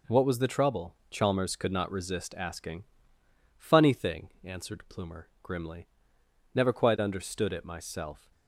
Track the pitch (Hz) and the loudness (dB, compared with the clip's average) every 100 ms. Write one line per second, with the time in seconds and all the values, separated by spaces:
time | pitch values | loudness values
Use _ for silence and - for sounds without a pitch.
0 | - 117 135 120 131 - 139 107 87 _ | 4 4 4 2 0 2 0 0 -10 _
1 | _ - 107 98 92 - 101 92 85 95 | _ 0 2 2 -2 -2 -2 0 -2 -4
2 | 90 90 - - 87 - 90 82 - _ | -4 -6 -6 -8 -8 -8 -10 -12 -14 _
3 | _ _ _ _ _ _ - 160 156 120 | _ _ _ _ _ _ 6 8 8 4
4 | 90 82 92 _ 87 92 - 92 - - | -4 -6 -14 _ -12 -12 -10 -12 -12 -12
5 | 87 80 - _ - 90 82 85 - _ | -12 -12 -18 _ -8 -6 -6 -12 -18 _
6 | _ _ _ _ _ 123 127 113 120 107 | _ _ _ _ _ 0 2 4 4 4
7 | 101 95 - - 104 90 80 85 - - | 0 -4 -8 -4 -2 -2 -10 -12 -10 -8
8 | 78 76 _ _ | -8 -12 _ _